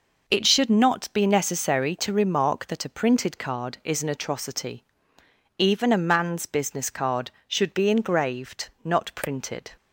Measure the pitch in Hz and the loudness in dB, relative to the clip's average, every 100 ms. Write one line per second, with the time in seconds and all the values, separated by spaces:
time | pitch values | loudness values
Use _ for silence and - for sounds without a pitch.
0 | _ _ _ 208 214 - 247 214 254 - | _ _ _ 0 2 2 4 4 4 2
1 | - 208 196 202 - 175 - 135 139 180 | -4 -2 2 2 2 -4 0 0 0 -2
2 | - 202 196 160 135 - - 160 - - | -2 0 2 2 2 0 -6 -8 -8 0
3 | 226 247 180 - 143 123 123 - - 151 | 2 4 2 -6 -6 -6 -6 -8 -4 -2
4 | 151 143 - 139 - - 127 120 _ _ | -2 -4 -4 -6 -6 -8 -8 -12 _ _
5 | _ _ _ _ _ - 190 208 240 208 | _ _ _ _ _ 0 2 4 4 2
6 | 170 170 175 170 - 147 139 143 - - | 4 2 2 -4 -2 -4 -2 -6 -8 -4
7 | 135 123 123 _ _ - 190 - 196 220 | -2 -2 -4 _ _ -2 0 2 2 2
8 | 214 170 139 127 131 - - _ 165 170 | 2 0 0 -4 -10 -12 -14 _ -2 0
9 | - - - 135 - 123 - - _ | -2 -6 -4 -4 -6 -10 -12 -20 _